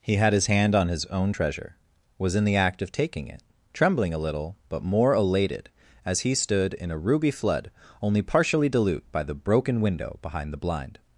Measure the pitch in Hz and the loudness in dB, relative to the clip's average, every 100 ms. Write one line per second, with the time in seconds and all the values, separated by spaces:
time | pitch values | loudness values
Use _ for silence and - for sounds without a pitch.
0 | - 104 110 101 95 101 104 101 87 85 | 0 2 4 4 2 2 4 4 2 -2
1 | - 95 95 101 78 - - - _ _ | -4 -2 -2 0 -2 -4 -14 -18 _ _
2 | _ _ 95 98 104 101 92 92 92 - | _ _ -2 2 2 2 2 -2 -6 -4
3 | 160 - 69 - _ _ _ - 170 165 | -4 -4 -12 -16 _ _ _ 0 2 2
4 | 92 80 78 76 78 95 _ 80 90 101 | 0 -2 -4 -4 -8 -12 _ -6 0 2
5 | 123 107 98 95 95 60 - _ _ _ | 4 2 2 2 0 -4 -12 _ _ _
6 | - 92 123 131 - 101 95 - 87 80 | -4 -2 -2 -2 0 0 0 -2 -6 -4
7 | 90 151 151 - 104 76 - _ - - | 0 2 0 0 -2 -2 -6 _ -20 -6
8 | 107 104 95 160 165 160 147 127 101 76 | 0 0 2 2 2 2 2 2 2 0
9 | _ 78 76 73 - 113 131 120 107 82 | _ -6 -4 -6 2 2 2 0 0 0
10 | 57 - 80 80 73 71 87 78 67 - | -6 -10 -8 -8 -8 -6 -4 -4 -6 -16
11 | _ | _